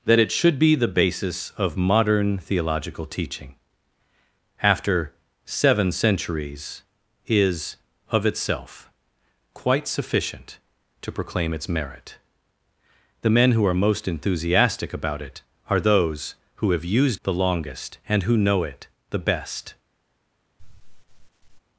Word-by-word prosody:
That 115 0 +6
it 115 - +4
should 170 -4 +4
be 155 +2 +6
the 120 -5 +1
basis 90 -1 0
of 95 -6 -2
modern 100 +1 +3
theological 80 -4 -3
teaching 65 - -7 1.1
after - - +2 0.3
seven 100 -3 +3
centuries 80 -6 -2 0.5
is 95 -8 +1 0.3
of - - +1
itself - - -3 0.6
quite - - 0
sufficient - - -3 0.5
to - - -6
proclaim 85 -2 -3
its 80 0 -7
merit. 80 -5 -6 1.0
The 115 - +2
men 120 +3 +6
who 110 -3 +3
are 90 -2 +2
most 100 +2 +1
enthusiastic 85 0 +1
about 75 -2 -4
it 70 -2 -12 0.3
are - - +3
those 85 -8 +1 0.2
who 100 - 0
have 85 -2 0
used 115 +5 +1
the 95 - -1
longest 90 -3 -3
and 105 -2 +2
who 115 +3 +2
know 100 -3 +3
it 70 -3 -9 0.2
the - - -3
best. - - -3
95 Hz, 120 wpm, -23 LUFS, 80-105 Hz, 1.1 s, That